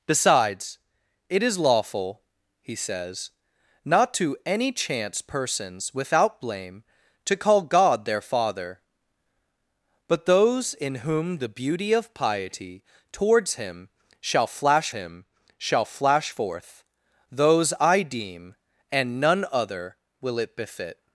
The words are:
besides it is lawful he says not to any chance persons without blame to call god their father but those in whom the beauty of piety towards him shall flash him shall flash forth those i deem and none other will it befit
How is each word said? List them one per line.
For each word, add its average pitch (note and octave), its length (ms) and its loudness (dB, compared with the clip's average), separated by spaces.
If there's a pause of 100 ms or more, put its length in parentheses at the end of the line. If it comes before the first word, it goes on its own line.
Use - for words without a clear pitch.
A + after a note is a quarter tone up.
besides B2+ 720 2 (500)
it F#3+ 140 0
is A#3 140 0
lawful A2 640 0 (400)
he A#2 140 -10
says F#2 540 -8 (560)
not F#3+ 300 2
to D3 220 0 (100)
any A3+ 240 0
chance A#2 500 -6
persons G2+ 720 -6
without D#3+ 480 0
blame G2 420 -8 (420)
to G3 100 0
call G#3 260 4
god D3+ 440 4
their G#2+ 160 -2
father F#2+ 600 -4 (1300)
but E3+ 180 -2
those A3+ 480 4
in C3 320 -8
whom D#3+ 320 -2
the B2 120 -6
beauty E3+ 440 -2
of A3+ 220 -2
piety F#2+ 680 -6 (280)
towards G#3+ 440 2
him F#2 340 -10 (300)
shall B2 280 2
flash C#3+ 420 2
him F2+ 360 -12 (320)
shall A#2 300 0
flash C#3 440 2
forth - 560 -8 (460)
those D3+ 500 2
i F3+ 220 4
deem G2 520 -10 (380)
and B2+ 260 -2
none F3+ 320 2
other G2 460 -4 (240)
will B2 180 -4
it A2+ 160 -4
befit G2 460 -10 (140)